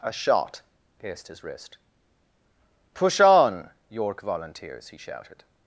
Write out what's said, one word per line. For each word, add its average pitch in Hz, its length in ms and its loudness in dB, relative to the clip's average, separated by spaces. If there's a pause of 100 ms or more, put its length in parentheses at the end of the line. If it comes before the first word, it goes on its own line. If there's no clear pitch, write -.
A 117 80 -6
shot - 520 -2 (340)
pierced 95 300 -12
his 82 160 -18
wrist. - 340 -16 (1160)
"Push 185 260 0
on, 156 520 6 (180)
York 107 320 -6
volunteers," 80 680 -10
he 76 80 -20
shouted. - 460 -18 (220)